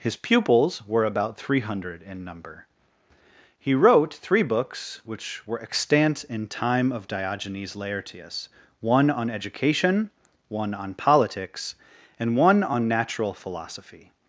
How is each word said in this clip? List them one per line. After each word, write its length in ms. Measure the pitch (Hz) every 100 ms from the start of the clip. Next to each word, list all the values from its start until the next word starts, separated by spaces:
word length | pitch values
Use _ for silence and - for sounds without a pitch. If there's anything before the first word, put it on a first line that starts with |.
His 160 | 117 -
pupils 640 | - 240 - 120 156 - 101
were 180 | 113
about 320 | 110 104 104 110
three 220 | - 139
hundred 420 | 107 101 90 85
in 220 | 87 92
number. 420 | 92 85 80 80 - _ _ _ _ _ _ _ _ _
He 160 | -
wrote 400 | 135 208 190 160
three 260 | - - 208
books, 580 | 147 110 131 - - -
which 360 | - 110 - - -
were 160 | 113
extant 600 | 113 - - 147 156 151 -
in 180 | 113 104
time 420 | - 120 123 127
of 120 | 120 95
Diogenes 720 | 98 95 101 101 98 95 101
Laertius, 720 | 101 101 - 92 85 - - _ _ _
one 300 | 113 127 147
on 200 | 139 117
Education, 800 | 107 104 - 139 151 180 196 214 _ _ _ _
one 260 | 107 107
on 200 | 101 98
Politics, 840 | 95 - 147 107 101 95 - - - _ - _ _
and 200 | 117 120
one 260 | 170 208
on 240 | 190 120 113
Natural 460 | 113 117 - 107
Philosophy. 800 | 92 98 87 82 - - 85 82 _